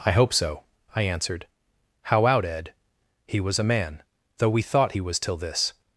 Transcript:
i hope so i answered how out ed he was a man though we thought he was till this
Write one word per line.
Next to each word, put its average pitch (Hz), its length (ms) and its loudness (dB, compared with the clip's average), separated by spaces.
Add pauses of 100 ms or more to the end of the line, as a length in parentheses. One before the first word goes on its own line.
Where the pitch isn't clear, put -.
i 107 80 4
hope 120 220 4
so 78 300 -2 (320)
i 113 80 0
answered 87 420 -4 (580)
how 110 240 4
out 123 180 2
ed 82 280 -8 (540)
he 104 140 0
was 95 180 -2
a 110 40 0
man 101 400 -2 (340)
though 113 120 2
we 110 140 2
thought 135 300 2
he 98 100 -2
was 87 180 -4
till 90 180 -4
this 80 360 -4 (220)